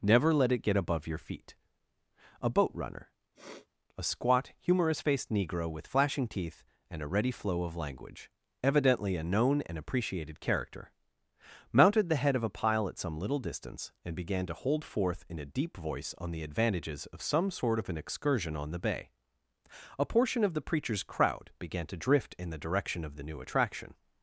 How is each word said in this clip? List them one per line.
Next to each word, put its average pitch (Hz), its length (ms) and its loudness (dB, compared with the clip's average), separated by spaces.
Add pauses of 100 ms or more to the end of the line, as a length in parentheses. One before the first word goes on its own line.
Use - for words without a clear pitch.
Never 123 320 6
let 135 180 6
it 123 120 2
get 101 140 4
above 85 280 0
your 78 140 -2
feet!" - 360 -10 (840)
A - 80 0
boat 196 240 2
runner, 50 380 -8 (840)
a 92 60 -8
squat, - 560 0
humorous 170 420 2
faced 143 320 0
negro 87 400 0
with 78 180 -8
flashing 139 420 0
teeth 85 340 -6 (260)
and 78 140 -6
a 73 60 -4
ready 110 240 2
flow 87 320 -2
of 82 100 -6
language, 65 560 -8 (320)
evidently 127 540 4
a 80 60 -2
known 117 400 2
and 82 140 -6
appreciated 78 640 -4
character, 69 540 -4 (800)
mounted 180 340 6
the 151 140 0
head 135 160 2
of 113 80 2
a 107 40 0
pile 110 380 2
at - 120 -6
some 80 200 -4
little 120 200 0
distance 76 520 -8 (140)
and 87 100 -4
began 92 320 -2
to 80 60 -6
hold 151 320 -2
forth 90 420 -2
in 82 120 -6
a 73 140 -8
deep 160 220 -2
voice 76 440 -6
on 85 120 -4
the 82 120 -4
advantages 82 640 -2
of - 140 -14
some 185 300 0
sort 113 260 0
of - 120 -4
an 82 80 -2
excursion 87 580 -2
on 73 160 -4
the 87 80 -4
bay. - 320 -4 (880)
A 143 60 2
portion 233 400 2
of 180 80 0
the 156 100 -2
preacher's 120 400 -2
crowd - 560 0
began 85 280 -4
to 90 100 -8
drift 127 420 2
in 90 100 -4
the 80 80 -6
direction 85 460 -2
of 73 140 -6
the 73 80 -8
new 76 160 -6
attraction. - 520 -2 (300)